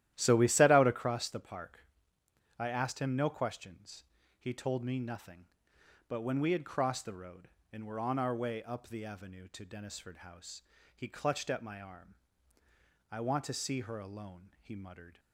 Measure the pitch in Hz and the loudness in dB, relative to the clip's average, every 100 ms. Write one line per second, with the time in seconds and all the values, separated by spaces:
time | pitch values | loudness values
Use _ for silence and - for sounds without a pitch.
0 | _ - - 117 120 - 147 143 127 - | _ 0 6 8 8 8 10 10 8 4
1 | 123 117 - 123 - 95 85 - - _ | -4 -4 -6 -8 -10 -10 -10 -18 -20 _
2 | _ _ _ _ _ - 120 123 127 - | _ _ _ _ _ -6 -2 0 -2 0
3 | 135 131 151 - 117 - 98 87 101 - | 0 2 0 2 -2 -2 -16 -18 -18 -20
4 | _ _ _ _ 127 123 135 131 123 131 | _ _ _ _ -8 -4 -2 0 0 -2
5 | 120 113 - 87 90 _ _ _ - - | -4 -6 -10 -20 -20 _ _ _ -20 -20
6 | _ 117 120 135 151 175 143 - 131 123 | _ -4 0 2 2 0 0 2 2 0
7 | - 92 90 90 90 _ _ 110 107 110 | -8 -10 -12 -14 -20 _ _ -10 -6 -2
8 | 120 135 127 117 120 110 107 120 - 113 | 0 2 2 0 -2 -4 -6 -10 -8 -8
9 | 107 101 98 92 92 - 95 107 104 - | -8 -10 -12 -14 -16 -14 -12 -10 -10 -10
10 | 92 85 90 87 - - _ - - _ | -14 -16 -16 -16 -14 -14 _ -20 -20 _
11 | 120 - 147 143 - 127 113 101 98 90 | -10 0 0 0 -2 -4 -4 -10 -12 -16
12 | 85 92 _ _ _ _ _ _ _ _ | -20 -20 _ _ _ _ _ _ _ _
13 | _ 110 120 143 139 127 - 135 110 110 | _ -4 0 0 0 -4 -2 -4 -4 -8
14 | 98 104 101 90 98 - - 104 92 90 | -8 -10 -12 -14 -20 -20 -12 -10 -10 -14
15 | 87 85 _ | -18 -20 _